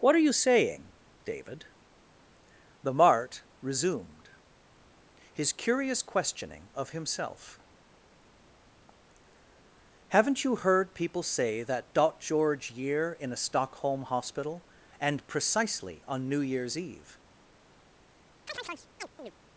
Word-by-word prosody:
What 280 +5 +8
are 325 -2 +7
you 290 - +5
saying, 255 - +4 0.3
David?" 445 -1 -10 1.2
The 135 -2 -1
mart 130 -5 +5 0.2
resumed 135 - -3 1.0
his 150 -1 +2
curious 255 +1 0
questioning - - -3
of 135 0 -6
himself. 160 -3 -6 2.5
"Haven't 255 +7 +5
you 250 -3 +3
heard 190 -1 +3
people 175 +1 -3
say 115 -7 -1
that 125 -2 -4
dot 155 0 +3
George 155 -5 0
year 145 +7 -2
in 140 -6 -8
a - - -3
Stockholm 135 +1 -1
hospital, 140 +6 -5 0.4
and, 145 -1 -1
precisely 215 +8 0
on 130 -1 -4
New 145 +1 0
Year's 130 -1 -2
Eve? 175 - -11
150 Hz, 100 wpm, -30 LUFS, 130-190 Hz, 2.5 s, What